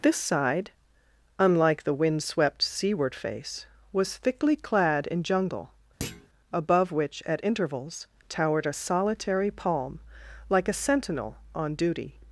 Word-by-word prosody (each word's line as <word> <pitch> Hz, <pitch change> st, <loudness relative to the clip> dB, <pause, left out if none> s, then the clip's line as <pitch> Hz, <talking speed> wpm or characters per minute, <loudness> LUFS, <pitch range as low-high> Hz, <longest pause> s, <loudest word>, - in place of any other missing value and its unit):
This 305 Hz, +2 st, +5 dB
side, -, -, +1 dB, 0.7 s
unlike 165 Hz, -5 st, +5 dB
the -, -, +1 dB
wind 155 Hz, +1 st, +1 dB
swept 145 Hz, -1 st, +2 dB
seaward 190 Hz, -10 st, 0 dB
face, -, -, -7 dB, 0.3 s
was 195 Hz, 0 st, 0 dB
thickly 280 Hz, +4 st, +2 dB
clad 175 Hz, -, +2 dB
in 170 Hz, +1 st, -2 dB
jungle, 185 Hz, +2 st, -1 dB, 0.8 s
above 175 Hz, +2 st, +3 dB
which 150 Hz, -1 st, -2 dB
at 160 Hz, +2 st, -2 dB
intervals 165 Hz, -, -2 dB, 0.2 s
towered 155 Hz, -1 st, +1 dB
a 145 Hz, -, 0 dB
solitary 195 Hz, +3 st, 0 dB
palm 165 Hz, -5 st, -3 dB, 0.5 s
like 190 Hz, -1 st, +3 dB
a 210 Hz, -, 0 dB
sentinel 185 Hz, -, -1 dB, 0.2 s
on 150 Hz, -1 st, -3 dB
duty. 170 Hz, +1 st, -3 dB
170 Hz, 125 wpm, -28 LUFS, 155-195 Hz, 0.8 s, This